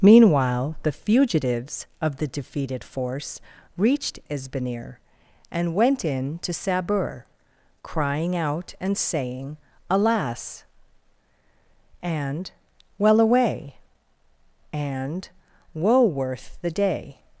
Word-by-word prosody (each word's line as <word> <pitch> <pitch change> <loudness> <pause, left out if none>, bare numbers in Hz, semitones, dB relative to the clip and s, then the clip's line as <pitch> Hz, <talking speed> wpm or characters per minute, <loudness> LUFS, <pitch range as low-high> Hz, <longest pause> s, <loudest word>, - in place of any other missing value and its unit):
Meanwhile, 150 - +8
the 155 - +1
fugitives 150 - +1 0.2
of 155 -4 -1
the 155 - -2
defeated 135 -1 -5
force 130 +2 -6 0.4
reached 250 +10 +1
Isbanir 130 - -5 0.6
and 170 0 -1
went 250 +6 +4
in 140 +1 -2
to 175 - -3
Sabur, 185 - -1 0.6
crying 155 +4 -1
out 165 +1 -2
and 195 +2 -1
saying, 135 -2 -2 0.3
"Alas!" 200 - 0 1.4
and 160 0 -4 0.5
"Well 215 +2 +6
away!" 225 - +3 1.0
and 145 +4 -4 0.4
"Woe 215 +11 +5
worth 135 - 0
the 175 - -2
day!" 165 -6 -2
155 Hz, 95 wpm, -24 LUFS, 135-195 Hz, 1.4 s, Meanwhile